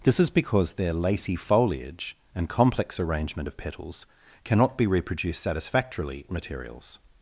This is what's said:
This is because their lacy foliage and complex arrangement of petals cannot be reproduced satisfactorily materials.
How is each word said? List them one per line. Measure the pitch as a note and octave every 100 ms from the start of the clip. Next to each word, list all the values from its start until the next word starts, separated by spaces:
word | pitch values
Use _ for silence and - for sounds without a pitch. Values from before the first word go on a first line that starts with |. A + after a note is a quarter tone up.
This | - B2+
is | E3+
because | F3 - G#2 F2
their | - F2+
lacy | E2 F2+ G2+ -
foliage | F2 - G#2 A#2+ C#2 B1+ E2+ - - _
and | F#2+ E2+
complex | - B2+ - F#2 -
arrangement | E2 D#2 D#2 -
of | D2 -
petals | - - E2 - - _ _ _
cannot | - G2+ - -
be | A2
reproduced | F#2 - D#2+ F2 -
satisfactorily | G2 D#2 - C3 - - D2 C#2 -
materials. | E2+ - C#2 A#1+ A#1+ - - _ _